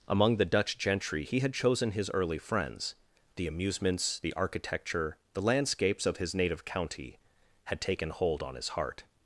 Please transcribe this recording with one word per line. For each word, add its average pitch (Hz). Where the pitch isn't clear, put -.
Among 104
the 101
Dutch 104
gentry 98
he 123
had 135
chosen 123
his 98
early 85
friends. 71
The 90
amusements, 92
the 82
architecture, 90
the 95
landscapes 110
of 87
his 87
native 90
county, -
had -
taken 90
hold 78
on 67
his 62
heart. -